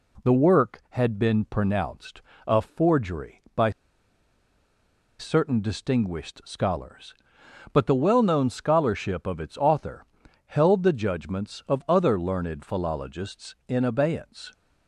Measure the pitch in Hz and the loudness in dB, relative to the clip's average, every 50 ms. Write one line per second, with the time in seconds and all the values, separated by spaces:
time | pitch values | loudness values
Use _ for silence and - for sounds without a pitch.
0 | _ _ _ - _ 127 127 127 139 180 190 156 123 - - - _ _ - 127 | _ _ _ -2 _ 4 4 6 6 6 6 6 4 2 -4 -20 _ _ -2 0
1 | 123 120 110 101 117 113 110 107 101 _ - 110 104 95 101 101 87 - - - | 0 0 2 0 2 2 2 2 0 _ -2 0 0 2 0 0 -2 -4 -8 -14
2 | - - _ - _ _ - - - - 113 110 - - _ - 160 170 165 143 | -18 -20 _ -20 _ _ -20 -14 -2 2 2 2 0 -2 _ 0 2 2 2 2
3 | 110 87 90 76 65 - - _ _ - _ - 113 110 - _ _ _ _ _ | 0 -4 -8 -8 -10 -12 -18 _ _ -8 _ 0 0 0 0 _ _ _ _ _
4 | _ _ _ _ _ _ _ _ _ _ _ _ _ _ _ _ _ _ _ _ | _ _ _ _ _ _ _ _ _ _ _ _ _ _ _ _ _ _ _ _
5 | _ _ _ _ - - - 160 156 - 131 113 98 107 98 - _ - 131 123 | _ _ _ _ -8 0 0 0 0 2 -2 -2 -2 -4 -6 -6 _ -2 0 0
6 | 110 92 85 80 76 - _ - _ - - - 120 98 87 73 64 - - - | 0 -2 -4 -8 -10 -12 _ -20 _ -20 -6 -4 -2 -2 -2 -4 -8 -14 -20 -20
7 | - - - _ _ _ _ _ - - - - - - _ 147 - - 139 127 | -20 -20 -20 _ _ _ _ _ -20 -20 -20 -20 -20 -2 _ 0 0 2 0 0
8 | 143 190 233 247 233 185 165 147 131 123 - - _ - 156 165 151 120 98 - | 2 2 2 2 2 2 2 2 0 -2 -2 -4 _ 0 0 2 2 0 -2 -2
9 | - 104 92 82 _ 98 90 78 80 - - - 143 147 160 143 - - - - | -4 -6 -6 -4 _ -6 -6 -6 -10 -12 -6 -2 0 0 0 0 -4 -12 -16 -16
10 | - _ _ _ _ _ _ _ _ _ - 147 151 175 202 196 180 190 160 113 | -20 _ _ _ _ _ _ _ _ _ 0 2 4 4 4 4 2 0 0 0
11 | 104 104 90 82 78 80 92 98 104 - - - _ - 143 131 - - 170 190 | -2 -2 -4 -4 -6 -6 -6 -6 -6 -8 -12 -18 _ -4 -4 -4 0 0 0 2
12 | 175 147 110 90 85 92 95 92 87 82 80 73 - - 107 92 87 82 78 73 | 4 2 2 2 0 -2 -2 -2 -4 -4 -6 -8 -8 -6 -4 -4 -2 -4 -4 -6
13 | 69 67 - 85 98 101 - _ - - - _ _ - 127 123 127 123 113 135 | -8 -10 -10 -10 -10 -10 -12 _ -20 -20 -20 _ _ -4 -2 -2 -2 0 0 0
14 | 143 165 156 - - _ _ - - - _ _ _ _ _ _ _ | 0 0 -2 -6 -10 _ _ -20 -20 -20 _ _ _ _ _ _ _